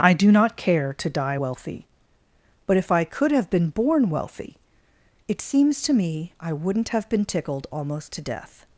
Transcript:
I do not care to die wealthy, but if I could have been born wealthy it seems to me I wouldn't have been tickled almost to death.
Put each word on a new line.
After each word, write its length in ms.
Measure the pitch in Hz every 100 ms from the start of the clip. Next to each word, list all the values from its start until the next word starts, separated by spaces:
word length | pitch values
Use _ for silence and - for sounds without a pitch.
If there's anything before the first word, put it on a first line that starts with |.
I 100 | 180
do 180 | 170 202
not 260 | 208 220 -
care 360 | - 165 139
to 160 | 139 165
die 260 | 147 135
wealthy, 560 | 139 131 127 - - - _ _ _ _ _ _ _ -
but 100 | 190
if 140 | -
I 120 | 170
could 260 | 165 - 285
have 180 | 285 185
been 220 | 180 170
born 400 | 214 254 320 220
wealthy 460 | 151 - - - _ _ _ _ _ _ _ -
it 120 | 208
seems 420 | - 277 285 285
to 100 | -
me 400 | 254 170 156 170 _
I 120 | 170
wouldn't 380 | 147 175 202 233
have 180 | 226 202
been 180 | 214 208
tickled 420 | 175 151 139 -
almost 400 | 151 143 151 -
to 80 | -
death. 440 | 143 113 - _ _